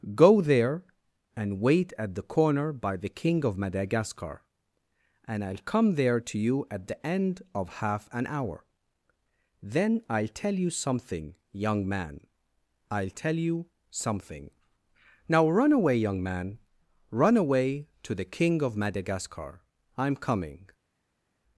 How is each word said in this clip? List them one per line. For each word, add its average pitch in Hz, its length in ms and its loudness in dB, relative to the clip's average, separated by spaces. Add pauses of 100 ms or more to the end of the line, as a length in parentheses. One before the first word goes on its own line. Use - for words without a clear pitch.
(140)
"Go 190 260 8
there, 143 420 2 (520)
and 101 260 -4
wait 170 340 2
at 104 200 -6
the 98 80 -8
corner 151 500 0
by 101 240 -4
the 95 120 -6
'King 165 360 0
of 104 100 0
Madagascar,' 95 880 -4 (840)
and 107 180 -4
I'll 95 160 -6
come 220 340 2
there 127 260 2
to - 200 -4
you 123 320 0
at 95 180 -8
the - 180 -8
end 185 360 -2 (120)
of 95 260 -6
half 104 340 -2
an 120 140 -4
hour. 127 360 -6 (1000)
Then 196 460 0
I'll 110 220 0
tell 202 240 -4
you 180 160 0
something, 90 640 -6 (160)
young 101 340 0
man, 90 400 -6 (640)
I'll 98 200 -2
tell 160 260 -4
you 165 300 -2 (240)
something. - 600 -8 (760)
Now 160 220 4
run 262 240 4
away, 160 240 4
young 101 260 0
man, 92 360 -4 (500)
run 156 260 4
away 139 520 0 (160)
to - 100 -6
the 92 120 -4
'King 170 360 0
of 120 160 -2
Madagascar', 95 840 -6 (340)
I'm 135 180 0
coming!" 90 540 -4 (880)